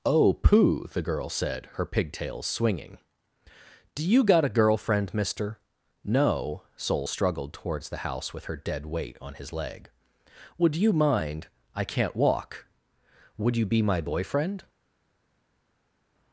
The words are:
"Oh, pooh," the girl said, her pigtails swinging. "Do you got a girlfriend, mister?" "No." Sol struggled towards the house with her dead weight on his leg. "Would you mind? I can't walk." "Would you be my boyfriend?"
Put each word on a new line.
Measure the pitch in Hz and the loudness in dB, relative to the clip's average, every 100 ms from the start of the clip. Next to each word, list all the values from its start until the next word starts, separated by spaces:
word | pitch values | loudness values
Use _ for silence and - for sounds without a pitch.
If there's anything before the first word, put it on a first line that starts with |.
"Oh, | 120 156 110 | 2 4 4
pooh," | 87 - 214 170 76 - | 6 6 6 6 2 -2
the | 92 | -4
girl | 82 76 65 | -2 -2 -4
said, | - 78 65 - | -4 -4 -4 -8
her | - | -6
pigtails | 87 113 80 - 73 60 - | -2 -2 -2 -6 -6 -6 -8
swinging. | - 113 90 69 - _ _ _ _ - - - - _ | 0 0 0 -6 -18 _ _ _ _ -20 -20 -20 -20 _
"Do | - 165 | -6 2
you | 247 | 4
got | 208 175 | 6 4
a | 139 107 | 4 4
girlfriend, | 107 110 - 104 98 | 4 4 2 0 0
mister?" | 107 101 - 104 110 _ _ _ _ | -2 -2 -4 -6 -8 _ _ _ _
"No." | - 123 143 73 67 76 _ | -2 2 2 0 -4 -8 _
Sol | - - 80 | -12 -2 -2
struggled | 69 - 95 76 71 | -2 -2 -2 -2 -8
towards | - 82 76 - | -8 -6 -6 -6
the | - | -8
house | 73 65 - | -6 -6 -8
with | 80 | -10
her | - | -8
dead | 73 87 76 | -8 -6 -6
weight | 76 82 65 60 | -6 -6 -6 -10
on | 69 | -14
his | 67 69 | -12 -10
leg. | 80 67 - - _ _ _ _ - - - | -6 -8 -10 -20 _ _ _ _ -20 -20 0
"Would | 170 156 | 0 2
you | 214 | 2
mind? | 165 151 113 76 78 - _ _ | 4 2 2 -2 -6 -12 _ _
I | 101 | -6
can't | 101 - 101 | -4 -2 -2
walk." | 107 139 60 - - - _ _ _ _ _ - - | 2 0 0 -6 -18 -18 _ _ _ _ _ -20 -4
"Would | 107 117 | -2 0
you | |
be | 107 113 | 2 2
my | 107 87 | 2 0
boyfriend?" | 73 80 - 143 165 196 - _ _ _ _ _ _ _ _ _ _ _ _ _ _ _ _ | 0 -4 -2 -2 -2 -6 -12 _ _ _ _ _ _ _ _ _ _ _ _ _ _ _ _